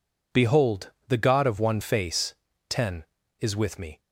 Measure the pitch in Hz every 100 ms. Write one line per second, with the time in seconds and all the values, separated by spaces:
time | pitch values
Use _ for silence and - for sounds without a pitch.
0 | _ _ _ 127 117 151 131 98 - _
1 | _ 123 131 135 135 101 110 110 - 117
2 | 87 - - _ _ _ _ - 113 85
3 | - _ _ _ 117 101 104 - 82 -
4 | _